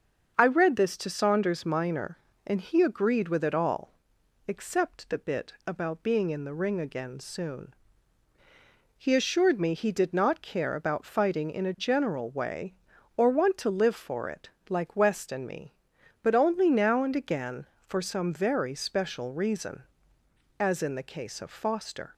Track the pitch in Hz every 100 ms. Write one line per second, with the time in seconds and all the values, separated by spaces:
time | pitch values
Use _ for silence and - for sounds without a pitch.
0 | _ _ _ - 247 277 370 220 190 -
1 | 190 - 208 208 185 170 165 160 170 156
2 | - - _ _ - 196 - 330 339 -
3 | 202 247 170 165 151 151 165 95 - _
4 | _ _ _ _ - 196 - 349 349 -
5 | - 156 - 131 - - - 175 165 160
6 | 220 226 180 147 143 151 196 196 147 131
7 | 127 131 - - 165 131 - _ _ _
8 | _ _ _ _ _ - _ _ _ _
9 | - 262 - 339 370 233 165 165 220 190
10 | 180 180 214 320 - 190 135 139 156 151
11 | - - 202 180 156 - 185 185 - 269
12 | 269 139 120 139 120 76 185 _ _ _
13 | _ - 240 262 381 381 233 190 226 214
14 | - 123 117 73 - _ _ 180 170 202
15 | 208 180 - 131 123 98 135 _ _ _
16 | _ _ 226 233 311 349 370 240 208 240
17 | 269 269 - 151 123 127 147 _ _ 190
18 | 185 196 175 156 202 269 131 139 - 190
19 | 185 - 123 139 214 208 - - - _
20 | _ _ _ _ _ _ 196 175 151 135
21 | 135 160 113 - - - 220 220 - -
22 | -